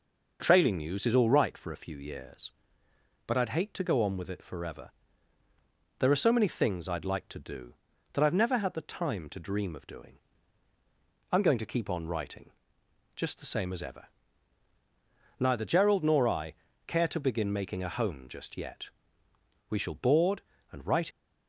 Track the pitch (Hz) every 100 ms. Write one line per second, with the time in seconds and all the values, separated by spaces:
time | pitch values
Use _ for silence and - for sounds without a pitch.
0 | _ _ _ _ - 185 147 90 76 95
1 | 117 123 113 139 110 - - 78 - 73
2 | 71 69 64 - - _ _ _ _ _
3 | _ _ - 127 117 131 208 - 175 135
4 | 104 95 90 87 - 90 85 73 64 _
5 | _ _ _ _ _ _ _ _ _ _
6 | 131 143 233 240 208 - 127 92 87 87
7 | 90 95 _ - 73 69 62 - _ _
8 | _ - 147 175 233 247 202 - - -
9 | 165 101 78 - 82 101 98 76 - 64
10 | - - _ _ _ _ _ _ _ _
11 | _ _ _ 190 185 120 107 127 104 87
12 | 82 85 71 - - _ _ _ _ _
13 | _ - - - - 110 92 90 71 -
14 | - _ _ _ _ _ _ _ _ _
15 | _ _ _ _ 127 120 104 175 208 196
16 | 156 151 120 85 78 - _ _ - 170
17 | 170 165 139 113 101 101 95 95 90 -
18 | 110 69 65 69 - - 71 - - _
19 | _ _ _ _ _ _ _ 107 - 78
20 | 123 151 175 196 _ _ _ 73 76 143
21 | 165 _ _ _